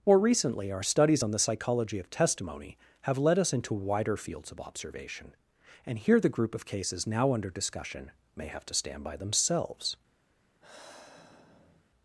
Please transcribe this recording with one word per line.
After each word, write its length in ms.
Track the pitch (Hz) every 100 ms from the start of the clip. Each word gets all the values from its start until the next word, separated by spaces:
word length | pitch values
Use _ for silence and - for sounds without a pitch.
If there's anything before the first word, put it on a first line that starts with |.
More 140 | - 196
recently 540 | 220 240 135 107 98
our 100 | 95
studies 420 | 98 - 151 151
on 100 | 110
the 60 | 107
psychology 600 | - 110 - 120 110 101
of 120 | 87
testimony 680 | - 165 - 87 71 - - _ _
have 160 | - 131
led 200 | 147 180
us 140 | 175
into 220 | 127 -
wider 420 | 107 98 104 110 101
fields 340 | - 80 -
of 100 | 90
observation, 760 | - - 78 - - - - _ _ _ - - -
and 120 | 110
here 240 | 147 226
the 80 | 170
group 240 | - 113
of 100 | -
cases 420 | - 101 87 90 110
now 280 | 110 139
under 160 | 117 95
discussion 640 | 95 - 85 76 69 67 _ _
may 140 | - 73
have 160 | - -
to 80 |
stand 300 | - 67 71
by 140 | 78 76
themselves. 800 | 98 107 - 170 - - - - _ _ _ _ _ _ - - - - - - - - - - _ _ _ _